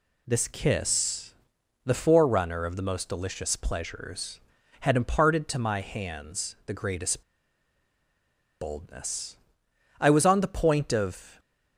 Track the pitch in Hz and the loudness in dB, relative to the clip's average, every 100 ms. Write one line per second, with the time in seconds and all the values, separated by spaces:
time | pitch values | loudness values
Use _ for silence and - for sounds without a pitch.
0 | _ _ - 120 - - 151 92 - - | _ _ -2 -2 -2 -2 0 0 0 -2
1 | - - - _ _ _ _ _ 127 123 | -2 -6 -12 _ _ _ _ _ -4 0
2 | - 165 147 104 85 85 85 90 98 92 | 6 6 6 2 0 -4 -4 -4 -4 -4
3 | - 90 95 - 92 - - 85 82 - | -6 -6 -6 -6 -6 -4 -4 -4 -6 -10
4 | 87 92 - - _ _ _ _ 143 127 | -14 -12 -12 -14 _ _ _ _ 2 2
5 | 117 - 156 160 151 131 113 101 95 110 | 2 4 4 4 -2 -4 -2 -4 -6 -8
6 | 95 78 76 - - - - 98 104 90 | -8 -10 -10 -10 -10 -12 -10 -6 -4 -4
7 | 87 - _ _ _ _ _ _ _ _ | -4 -6 _ _ _ _ _ _ _ _
8 | _ _ _ _ _ _ 76 76 - 64 | _ _ _ _ _ _ -10 -10 -12 -12
9 | - - - - _ _ _ _ _ _ | -10 -10 -10 -16 _ _ _ _ _ _
10 | 143 151 185 196 190 - 165 147 147 117 | 4 6 6 4 2 2 2 2 2 0
11 | 95 - - - _ _ _ | 0 -4 -18 -20 _ _ _